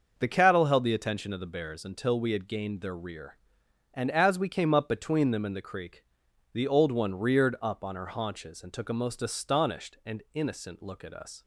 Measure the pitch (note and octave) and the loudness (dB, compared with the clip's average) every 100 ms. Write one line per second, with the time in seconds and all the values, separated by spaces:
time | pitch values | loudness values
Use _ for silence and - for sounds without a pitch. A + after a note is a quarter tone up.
0 | _ _ A#2+ - F#3 F3 D3+ C#3 A#2+ A2 | _ _ -2 6 8 8 6 4 4 0
1 | A#2 G#2 G2+ F#2+ F2+ F2 D#2+ D#2 G2 F#2+ | 0 -4 -6 -8 -6 -8 -8 -10 -12 -4
2 | B2+ A#2+ A#2 G#2+ F#2 G#2+ G#2 G2+ F#2+ F2 | 0 0 0 -2 -4 -6 -4 -6 -8 -8
3 | F2 D#2+ C#2 _ _ _ _ _ _ C3+ | -10 -12 -14 _ _ _ _ _ _ -4
4 | B2+ D3+ F#3+ F#3 F#3+ - D#3+ D3 D3 A#2 | -2 4 4 4 -4 0 4 4 2 -6
5 | - D#3 C#3 A2 G#2 F#2+ - G2 F2 - | 0 2 2 2 -2 -6 -8 -12 -12 -16
6 | _ _ _ _ _ A2+ C3+ C#3 D3+ A#2 | _ _ _ _ _ -4 2 4 4 2
7 | G#2 F#2 A#2+ C3+ C3 B2 A2 G2+ G2 F#2+ | 0 0 4 4 4 2 -6 -4 -8 -8
8 | F2+ B2 A2 G2 D#2+ D#2+ F2+ - - A#2 | -8 -6 -6 -6 -14 -14 -12 -10 -4 -2
9 | A#2+ - A#2 - - C#3 D3+ E2 - _ | -4 -4 -6 -6 0 2 2 -2 -12 _
10 | A2+ A2 - D3+ D3 - - F2 G2 F2+ | -10 -10 -8 -4 -4 -4 -14 -12 -12 -12
11 | E2 - - - | -14 -14 -16 -18